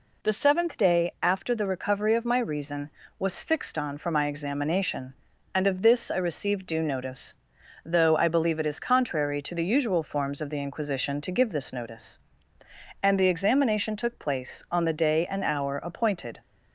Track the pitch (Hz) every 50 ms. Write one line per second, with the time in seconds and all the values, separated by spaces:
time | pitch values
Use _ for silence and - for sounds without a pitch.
0 | _ _ _ _ _ 214 208 - - 285 294 330 349 330 - - 214 180 175 170
1 | 170 170 _ _ - 175 190 - - 254 240 214 208 190 185 180 - - 208 196
2 | 208 214 220 233 220 233 240 254 240 170 151 147 139 - 147 143 143 143 _ -
3 | - - _ _ 180 190 - - - - 320 - - - - 160 147 147 143 147
4 | - 175 160 151 147 147 143 156 147 143 143 143 143 151 170 196 185 - - 135
5 | 131 131 - _ _ _ _ _ _ _ - 190 190 196 185 185 190 226 247 240
6 | - - - 185 180 175 160 - - 202 208 190 185 - 160 160 160 151 139 131
7 | 123 131 131 - - - - _ _ _ _ _ - - - - _ 170 165 170
8 | 165 160 160 - 160 170 160 165 160 170 160 156 147 151 147 - - - 254 254
9 | 254 - - 156 147 147 143 147 143 - 170 165 170 175 226 294 254 226 185 170
10 | 156 - - 147 139 139 143 - 151 143 151 143 143 139 139 - 147 143 139 127
11 | - - 139 147 - 190 180 233 254 220 185 143 - - - 127 120 117 117 -
12 | - - - - _ _ _ _ _ _ _ _ - - - - - - - -
13 | - 196 196 190 190 185 175 165 196 202 254 285 285 233 214 214 - - 220 208
14 | - 240 - _ - 151 139 131 127 - - - - _ 180 175 170 165 160 156
15 | 165 151 156 160 175 - 196 196 - 110 147 147 139 139 139 - - 175 - -
16 | 233 220 196 - - 120 113 - _ _ _ _ _ _